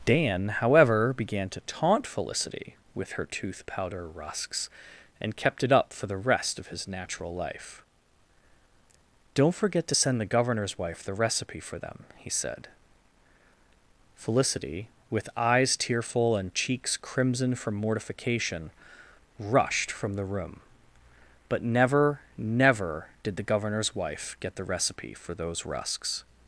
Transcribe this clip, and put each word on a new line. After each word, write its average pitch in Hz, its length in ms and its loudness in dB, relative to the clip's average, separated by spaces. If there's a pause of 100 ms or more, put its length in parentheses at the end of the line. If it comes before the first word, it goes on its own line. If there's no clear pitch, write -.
Dan, 107 540 4
however, 120 560 6
began 101 340 -2
to - 180 -10
taunt 202 400 2
Felicity - 680 -6 (220)
with 95 180 -6
her - 160 -6
tooth - 380 -8
powder 92 460 -6
rusks, - 560 -8 (540)
and 107 140 -4
kept - 260 0
it 127 80 2
up - 220 4
for - 140 -8
the 98 100 -4
rest 113 400 0
of - 120 -12
his - 180 -8
natural 90 480 -8
life. - 480 -8 (1500)
"Don't 147 200 6
forget 175 320 0
to - 80 2
send 127 280 2
the 101 120 -2
Governor's 117 460 2
wife 98 240 -6
the 98 100 -6
recipe 107 460 0
for - 200 -10
them," - 360 -12
he - 160 -14
said. - 380 -6 (1500)
Felicity, 110 720 0 (220)
with 110 240 -2
eyes 123 400 4
tearful 117 640 2
and 92 180 -4
cheeks - 420 -2
crimson 127 600 0
from 107 180 -4
mortification, 110 960 -2 (680)
rushed 107 540 0
from 101 240 -4
the 98 100 -4
room, 92 360 -6 (880)
but - 140 -2
never, 127 580 4 (160)
never 110 720 4 (160)
did 101 100 -2
the 104 80 -4
Governor's 107 520 0
wife 80 440 -6
get 110 160 -6
the 95 100 -6
recipe 90 480 -4
for - 220 -10
those 82 300 -6
rusks. - 580 -6 (240)